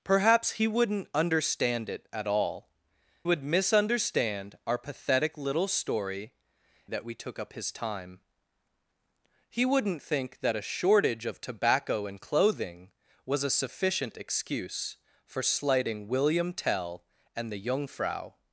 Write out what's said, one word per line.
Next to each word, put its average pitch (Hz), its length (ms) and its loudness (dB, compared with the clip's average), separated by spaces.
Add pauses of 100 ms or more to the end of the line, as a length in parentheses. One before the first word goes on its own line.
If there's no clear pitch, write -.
Perhaps 202 500 4
he 220 140 2
wouldn't 208 460 0
understand 139 760 0
it 95 220 -6
at 107 140 -6
all; 101 460 0 (500)
would 165 220 0
misunderstand 151 1200 2
our 120 100 2
pathetic 143 640 -2
little 147 300 0
story 104 680 -4 (540)
that 101 180 -6
we 117 80 -8
took - 240 -10
up - 160 -8
his 107 180 -8
time. 95 500 -8 (1300)
He - 160 -2
wouldn't 226 380 0
think 135 380 -4
that 117 160 0
a 107 80 -2
shortage 151 640 2
of 107 120 -6
tobacco 117 680 0
and 98 120 -8
clothing 113 720 0 (360)
was 135 160 0
a 139 80 0
sufficient - 680 -2
excuse - 800 -6 (260)
for - 200 -6
slighting 117 640 0
William 156 440 2
Tell 92 520 -2 (320)
and 117 160 -4
the 101 120 -6
Jungfrau. 101 680 -4 (200)